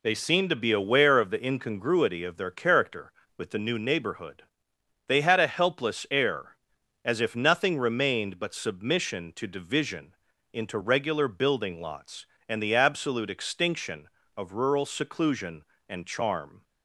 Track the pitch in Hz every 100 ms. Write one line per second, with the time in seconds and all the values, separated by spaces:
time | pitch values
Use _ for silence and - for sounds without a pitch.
0 | 113 107 - 175 190 139 113 104 98 131
1 | 147 131 101 107 127 131 120 101 120 180
2 | 117 87 87 85 92 - 170 160 101 87
3 | - _ _ - 85 - 110 117 113 160
4 | 110 85 82 - _ _ _ _ _ _
5 | - 139 151 185 156 - 180 - 117 -
6 | - 139 117 76 - _ _ _ _ _
7 | 120 113 117 120 143 175 196 156 120 120
8 | 139 120 101 90 104 - 113 92 110 175
9 | - 92 85 - 110 92 85 143 131 87
10 | 73 _ _ _ _ 113 110 110 95 135
11 | 143 151 139 92 143 131 101 82 82 71
12 | - - - _ - 110 107 113 139 143
13 | 147 120 101 95 - - 175 170 - 78
14 | 76 _ _ - 90 101 135 143 139 -
15 | 147 - 156 131 90 80 _ _ _ 92
16 | 85 - 113 87 73 87 _ _